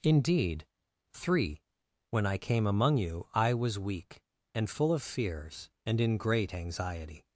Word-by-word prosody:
Indeed, 145 - +4 0.5
three 160 - 0 0.5
when 110 -3 +1
I 95 -1 +1
came 115 +3 +1
among 120 +9 +4
you, 85 -6 -3
I 110 +2 +4
was 120 -4 0
weak, 95 -3 -7 0.3
and 110 -1 -1
full 155 +2 +2
of 165 -4 +1
fears, 80 - -5 0.2
and 115 +1 +1
in 115 -1 +3
great 110 -3 +1
anxiety. 85 -2 -6
110 Hz, 145 wpm, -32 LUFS, 90-120 Hz, 0.5 s, Indeed